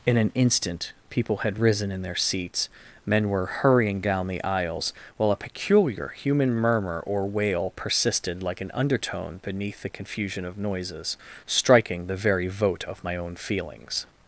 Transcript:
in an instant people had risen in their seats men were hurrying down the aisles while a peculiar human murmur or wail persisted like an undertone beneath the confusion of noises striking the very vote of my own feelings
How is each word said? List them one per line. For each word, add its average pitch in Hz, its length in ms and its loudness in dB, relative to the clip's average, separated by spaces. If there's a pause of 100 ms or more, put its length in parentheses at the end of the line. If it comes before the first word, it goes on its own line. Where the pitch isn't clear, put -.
in 120 120 4
an 107 160 4
instant 117 600 0 (160)
people 113 280 0
had 104 240 -2
risen 107 320 2
in 95 120 -4
their 92 120 -6
seats - 540 -4 (360)
men 104 240 2
were 95 180 0
hurrying 113 520 4
down 95 280 0
the 92 160 -4
aisles 92 500 -2 (240)
while 107 140 4
a 98 40 4
peculiar 160 840 0
human 139 360 2
murmur 113 520 2
or 98 220 0
wail 101 480 0
persisted - 640 -2
like 92 200 -4
an 95 120 -6
undertone 95 720 -2
beneath 101 380 -6
the 98 80 -8
confusion - 560 -6
of 90 120 -10
noises 90 600 -6 (300)
striking 101 580 6
the 95 100 -2
very 95 320 2
vote 98 400 0
of - 160 -10
my 87 140 -4
own 87 180 -6
feelings 80 680 -6 (220)